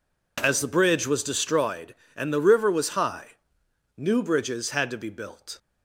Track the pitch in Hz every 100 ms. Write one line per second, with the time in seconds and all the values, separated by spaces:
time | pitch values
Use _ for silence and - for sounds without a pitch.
0 | _ _ _ - 135 139 131 160 185 160
1 | 120 143 - 131 - 156 120 87 85 -
2 | _ - 143 147 165 226 214 165 147 196
3 | 143 87 - _ _ _ _ _ _ -
4 | 151 233 180 156 131 117 117 143 131 120
5 | 110 95 104 - - - _ _